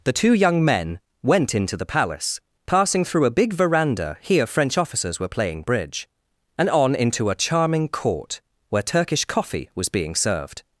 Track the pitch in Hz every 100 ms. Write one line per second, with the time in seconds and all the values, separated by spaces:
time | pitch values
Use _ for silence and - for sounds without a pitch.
0 | - - 220 226 185 170 160 104 82 85
1 | _ _ 123 190 143 107 95 90 92 156
2 | 101 73 - - _ _ - 180 196 190
3 | 175 170 127 117 233 180 180 160 156 98
4 | 78 76 - 180 117 - 135 180 170 -
5 | 90 85 92 - 98 78 80 120 78 -
6 | - _ _ _ _ - 175 156 131 139
7 | 120 - 107 95 - 170 160 160 156 -
8 | 123 80 - - _ _ _ 104 - 170
9 | 170 147 - - - 82 - - 92 104
10 | 78 82 110 85 69 - _ _